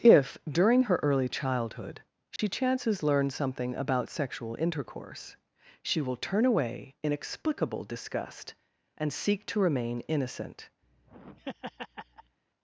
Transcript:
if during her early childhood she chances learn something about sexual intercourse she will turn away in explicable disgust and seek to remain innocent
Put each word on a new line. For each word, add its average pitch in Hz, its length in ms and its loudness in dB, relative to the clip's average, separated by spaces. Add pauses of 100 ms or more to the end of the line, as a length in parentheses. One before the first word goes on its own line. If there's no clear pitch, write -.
if 170 360 8 (100)
during 214 340 4
her 208 200 2
early 135 260 2
childhood 123 720 -4 (300)
she - 160 -2
chances 254 560 0
learn 143 260 4
something 131 460 -4
about 127 340 0
sexual 120 460 -6
intercourse - 800 -6 (480)
she - 180 0
will 127 140 0
turn 202 280 0
away 127 600 0
in 151 80 0
explicable - 720 -2
disgust - 720 -8 (420)
and 151 160 -2
seek - 320 -2
to - 140 -2
remain 123 480 0
innocent - 640 -4 (1900)